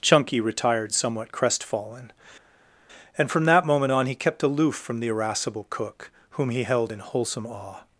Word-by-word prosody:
Chunky 145 -5 +5
retired 110 -1 0
somewhat 110 0 0
crestfallen, 115 +3 -2 1.1
and - - +1
from 160 - +2
that 165 +1 +7
moment 140 -2 +3
on 130 0 +3
he 130 0 -3
kept 165 +6 -2
aloof 145 0 +2
from 115 -2 -7
the 120 - -3
irascible 110 -1 -3
cook, - - -8 0.2
whom 135 -4 -2
he 125 +1 -1
held 115 -2 0
in 110 - -9
wholesome 115 +2 -4
awe. 100 -4 -13
120 Hz, 165 wpm, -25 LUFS, 110-135 Hz, 1.1 s, that